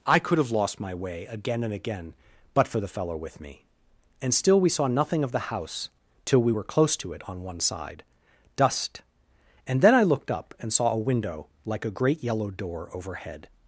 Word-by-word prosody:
I 165 - +7
could 175 0 +1
have 145 -6 +1
lost 105 -3 0
my 95 -3 -7
way 90 -1 -8
again 115 +1 -4
and 110 -2 -4
again 100 -5 -8 0.4
but - - +5
for - - -2
the - - -5
fellow 85 -2 -6
with 80 +1 -10
me; 70 -3 -17 0.6
and 130 -1 +1
still 190 +11 +6
we 180 -2 +5
saw 150 -3 +1
nothing 150 +5 +1
of 135 - -3
the - - -3
house - - -6 0.4
till 130 - +5
we 120 0 +3
were 110 -3 +1
close 155 +6 +3
to - - -8
it - - -14
on 90 -1 -9
one 90 -3 -10
side; - - -2 0.5
dust - - +1 0.6
and 130 0 0
then 215 +5 +10
I 250 - +7
looked 155 -9 +1
up - - -6
and 110 -2 -5
saw 115 0 +4
a - - -1
window 110 - -2 0.2
like 110 0 -5
a 110 - -2
great 130 - 0
yellow 110 -3 -2
door 90 -3 -8
overhead. 90 0 -10
115 Hz, 210 wpm, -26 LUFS, 95-135 Hz, 0.6 s, then